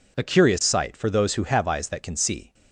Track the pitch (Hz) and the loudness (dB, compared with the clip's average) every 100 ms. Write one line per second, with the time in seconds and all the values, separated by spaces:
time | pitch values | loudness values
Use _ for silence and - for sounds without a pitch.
0 | _ - - 180 156 92 - 90 69 - | _ -8 0 4 4 4 0 0 -2 -4
1 | 110 104 101 - 95 131 87 76 - 80 | -2 0 0 -2 0 0 0 -4 -4 -10
2 | - 80 - 85 - _ _ | -8 -6 -4 -6 -12 _ _